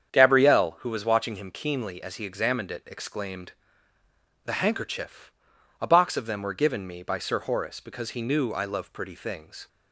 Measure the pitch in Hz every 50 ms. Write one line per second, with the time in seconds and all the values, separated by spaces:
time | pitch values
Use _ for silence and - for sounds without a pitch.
0 | _ _ - 131 131 127 135 131 131 143 135 107 92 85 - - - 123 113 107
1 | 101 113 113 113 - 120 110 95 101 95 - - - 147 147 131 113 98 90 82
2 | - 92 - - 107 98 90 95 110 120 127 120 101 87 87 - _ - - -
3 | - - - 104 101 98 95 92 90 - - _ _ _ _ _ _ _ _ _
4 | _ _ _ _ _ _ _ _ _ 120 - - 180 208 226 - 123 - - -
5 | 82 - - - - - _ _ _ _ _ _ _ _ _ _ 113 110 165 175
6 | 180 - - 143 113 113 107 101 101 98 95 - 147 151 135 107 95 92 90 87
7 | 87 - 95 92 - - 123 107 - - 123 107 85 78 - - _ 113 - -
8 | 117 - - 123 113 120 143 156 135 113 85 85 101 101 101 95 87 _ _ -
9 | 98 95 87 - - 117 98 80 78 - - - - _ _ _ _ _